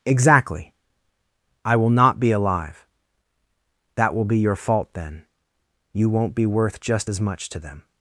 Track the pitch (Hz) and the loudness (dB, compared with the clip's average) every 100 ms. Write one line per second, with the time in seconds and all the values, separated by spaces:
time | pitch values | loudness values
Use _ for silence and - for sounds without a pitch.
0 | - 135 139 143 - 82 - _ _ _ | 0 2 6 4 4 -12 -12 _ _ _
1 | _ _ _ _ _ _ 110 117 113 120 | _ _ _ _ _ _ 0 2 4 4
2 | 127 110 120 107 101 90 78 - _ _ | 4 4 0 2 0 -2 -6 -18 _ _
3 | _ _ _ _ _ _ _ _ _ - | _ _ _ _ _ _ _ _ _ -2
4 | 113 101 107 110 107 98 - 110 - 90 | -2 0 0 0 0 -2 -2 -2 -2 -12
5 | 78 78 _ _ _ _ _ _ _ 104 | -12 -14 _ _ _ _ _ _ _ -2
6 | 110 110 113 117 107 107 110 - - 110 | 0 0 -2 -2 -2 0 -2 -4 -4 -4
7 | - 98 104 92 - - 78 73 _ _ | -4 -4 -6 -6 -12 -14 -14 -20 _ _